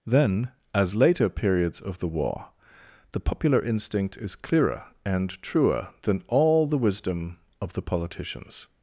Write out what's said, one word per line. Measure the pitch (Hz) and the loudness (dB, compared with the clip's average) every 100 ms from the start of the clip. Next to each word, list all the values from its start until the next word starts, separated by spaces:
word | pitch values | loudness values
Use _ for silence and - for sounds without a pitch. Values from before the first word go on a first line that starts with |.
Then, | - 127 127 95 123 _ _ | 2 4 4 0 -2 _ _
as | 101 95 | 0 2
later | 104 143 175 104 | 4 4 4 0
periods | - 104 90 87 - | 0 0 2 0 -2
of | - 87 | -8 -6
the | 87 | -4
war, | 80 64 50 - _ _ - - - _ | -2 -2 -4 -12 _ _ -20 -20 -20 _
the | 104 | -4
popular | - - 156 131 | -2 0 2 2
instinct | - 110 - 104 98 - | 2 -4 -2 -2 -2 -6
is | 110 | -10
clearer | - - 160 101 57 - _ | -10 0 2 2 -2 -12 _
and | 98 92 92 - | -2 0 -2 -6
truer | - 160 120 62 - _ | -4 2 2 2 -4 _
than | - 95 - | -2 -2 0
all | 123 160 160 151 | 2 4 2 2
the | 147 | 2
wisdom | 113 95 95 87 85 85 _ _ | 0 0 -4 -4 -6 -10 _ _
of | 92 | -6
the | - | -6
politicians. | - 87 85 - 78 - - - - _ | -2 -4 -2 -8 -10 -12 -14 -16 -18 _